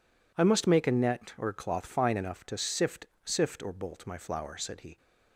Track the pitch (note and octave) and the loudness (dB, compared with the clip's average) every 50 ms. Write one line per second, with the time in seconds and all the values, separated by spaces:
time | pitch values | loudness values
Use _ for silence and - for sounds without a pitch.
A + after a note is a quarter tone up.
0 | _ _ _ _ _ _ _ - E3+ G3 A3 G#3 - F#3 E3 D#3+ - C#3 B2 B2 | _ _ _ _ _ _ _ 4 6 6 6 4 6 6 4 6 6 4 2 4
1 | B2 A#2+ B2 - - - - - A2 G#2+ G#2 - - G#2 F2 F2+ - - - C3+ | 2 2 0 -2 -8 -18 -10 -4 -4 -4 -4 -4 -4 -2 -2 -2 -4 -2 0 2
2 | B2+ A#2+ A2+ G2+ F#2+ F#2 F#2 - - - A2 G2 - - - - F3 D#3+ - - | 2 4 2 0 -2 -4 -8 -10 -10 -10 -6 -6 -4 -4 0 0 0 0 0 -10
3 | - _ _ _ _ - - - E3 - - - - G2+ F2+ F#2+ G2 F2 D2+ - | -20 _ _ _ _ -4 0 0 0 0 0 -10 -10 -10 -8 -8 -10 -10 -10 -12
4 | - G2+ F2+ F2 - - F2 D#2 D2+ C#2+ - - - - F2 - - E2+ - _ | -12 -12 -10 -10 -6 -6 -6 -6 -6 -8 -10 -10 -10 -10 -10 -12 -14 -18 -18 _
5 | _ _ _ _ _ _ _ | _ _ _ _ _ _ _